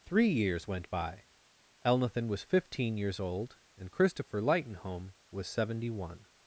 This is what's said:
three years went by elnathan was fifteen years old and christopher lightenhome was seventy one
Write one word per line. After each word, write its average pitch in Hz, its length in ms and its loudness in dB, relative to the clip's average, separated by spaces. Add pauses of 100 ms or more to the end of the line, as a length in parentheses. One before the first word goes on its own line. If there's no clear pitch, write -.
three 220 260 4
years 101 380 2
went 92 240 -6
by 85 340 -4 (600)
elnathan 123 440 2
was 104 160 -2
fifteen 120 540 0
years 101 220 -2
old 95 380 -4 (180)
and 92 160 -12
christopher - 480 0
lightenhome 104 760 -2 (160)
was 95 180 -6
seventy 113 420 -2
one 90 380 -8 (180)